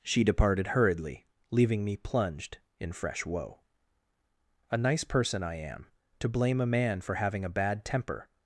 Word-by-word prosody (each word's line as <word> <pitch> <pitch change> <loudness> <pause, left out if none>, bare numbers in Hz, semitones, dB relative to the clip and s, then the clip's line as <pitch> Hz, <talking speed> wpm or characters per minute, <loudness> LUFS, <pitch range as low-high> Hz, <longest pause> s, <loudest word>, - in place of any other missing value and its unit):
She 120 - +3
departed 100 -3 +3
hurriedly, 90 - +1 0.2
leaving 115 -3 +4
me 100 -1 -2
plunged 100 - -3 0.2
in 85 - -7
fresh - - -5
woe. - - -6 1.1
A 115 - +2
nice 130 +6 +2
person 120 -10 0
I 85 -1 -5
am, 80 -2 -10 0.3
to 125 - -1
blame 125 +2 +2
a - - +2
man 120 -5 +1
for 100 +1 -4
having 100 -1 -1
a - - -4
bad 100 +3 -1
temper! 130 -3 -4
105 Hz, 165 wpm, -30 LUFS, 95-120 Hz, 1.1 s, leaving